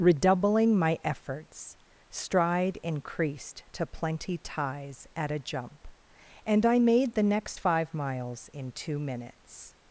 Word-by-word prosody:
Redoubling 195 +6 +6
my 160 -1 +3
efforts, 145 +3 -7 0.3
stride 180 +1 +1
increased 150 -3 -4
to - - -3
plenty 160 +3 -4
ties 140 -4 -6
at 155 -2 -3
a 150 - -2
jump, 140 +1 -8 0.6
and 215 +1 +3
I 235 +1 +6
made 240 +1 +5
the 215 - +2
next 210 +1 0
five 165 -2 +1
miles 125 -4 -5
in 130 -3 -9
two 150 +3 -5
minutes. 125 -5 -10
160 Hz, 125 wpm, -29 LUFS, 140-190 Hz, 0.6 s, Redoubling